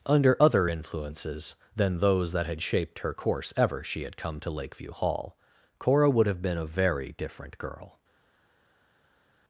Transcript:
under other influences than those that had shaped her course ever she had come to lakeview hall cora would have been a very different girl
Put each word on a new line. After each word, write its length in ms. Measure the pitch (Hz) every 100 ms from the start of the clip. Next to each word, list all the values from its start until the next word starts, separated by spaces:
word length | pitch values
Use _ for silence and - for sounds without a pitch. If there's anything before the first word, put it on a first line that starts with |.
| -
under 320 | 147 131 -
other 300 | 151 110 87
influences 880 | 82 76 80 73 76 82 76 - - _
than 260 | 107 98 87
those 320 | 101 95 87
that 120 | 85
had 160 | 82 80
shaped 380 | - 101 82 -
her 160 | 78
course 400 | 71 113 73 - -
ever 260 | 123 67
she 200 | - -
had 120 | 69
come 240 | - 82 78
to 100 | 85
lakeview 400 | 78 69 - -
hall 480 | - 90 - - _ _ _ _ _
cora 320 | - 139 147
would 160 | 120 104
have 160 | 87
been 160 | 92 85
a 80 | 80
very 460 | 82 92 71 65
different 440 | - 76 - 73 -
girl 420 | 71 - - _ _ _ _ _ _ _ _ _ _ _ _ _ _ _